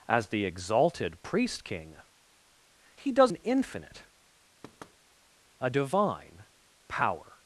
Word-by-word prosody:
As 115 -2 +2
the 105 -2 -1
exalted 95 - 0
Priest 220 +6 -1
King 80 -6 -10 1.0
He 275 - -4
does 260 -3 +7
an 170 - -4
infinite, 250 +9 -3 1.6
a 130 - 0
divine 140 +10 -1 0.4
power. - - -2
140 Hz, 95 wpm, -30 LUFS, -, 1.6 s, does